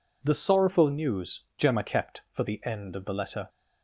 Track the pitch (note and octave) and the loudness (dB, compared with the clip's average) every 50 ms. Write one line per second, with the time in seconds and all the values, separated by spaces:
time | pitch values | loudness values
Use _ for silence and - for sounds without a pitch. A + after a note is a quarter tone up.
0 | _ _ _ _ - C#3+ D3+ - - - F#3+ F#3+ F#3+ F#3 - F3+ D#3 C#3+ C#3+ D3 | _ _ _ _ 0 0 0 2 4 4 4 4 4 4 6 4 4 4 2 -2
1 | D#3+ C#3+ G#2 F#2+ F2+ - - - _ _ _ - - C#3 B2 A2 G#2 - - A#2 | -2 -2 -2 -2 -4 -6 -10 -12 _ _ _ 0 2 2 2 2 -2 0 -2 -2
2 | - - _ - _ _ _ - B2 A2 G#2 G2+ - B2 A2+ G#2 G2+ F#2+ F2 G2 | -2 -2 _ -20 _ _ _ -6 -4 -4 -4 -6 -6 -8 -8 -6 -8 -8 -10 -8
3 | G2 - G2 G2+ G2 - - A2 F#2+ - _ _ _ _ _ _ | -6 -6 -4 -4 -4 -6 -6 -10 -10 -10 _ _ _ _ _ _